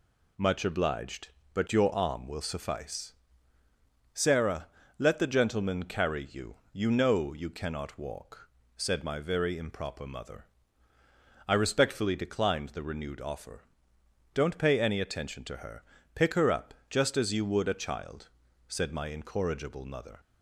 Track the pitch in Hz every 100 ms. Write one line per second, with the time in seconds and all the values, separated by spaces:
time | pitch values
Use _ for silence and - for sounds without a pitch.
0 | _ _ _ - 98 92 98 85 82 60
1 | 64 - - _ _ 95 92 107 101 101
2 | 87 62 64 76 - 87 - 73 - -
3 | - _ _ _ _ _ _ _ _ _
4 | _ - 156 131 110 85 - _ - -
5 | 143 165 151 131 113 107 95 90 90 -
6 | 87 76 69 69 58 - _ - 110 233
7 | 131 101 71 76 82 - 90 76 71 -
8 | 71 50 - - - _ _ - - 85
9 | 78 73 76 90 87 85 80 - 73 -
10 | 71 65 58 50 - _ _ _ _ _
11 | _ _ _ - - 104 107 - 131 -
12 | 104 90 90 - 107 80 73 85 76 76
13 | 73 67 67 71 64 55 _ _ _ _
14 | _ _ _ - 160 - 151 131 113 101
15 | 95 - 73 - 65 65 58 57 _ -
16 | _ - 160 175 139 73 - - _ 131
17 | 135 139 107 107 104 101 95 95 - 60
18 | 50 - - _ _ _ _ - 82 76
19 | 76 76 - 104 90 73 73 67 65 65
20 | 52 50 _ _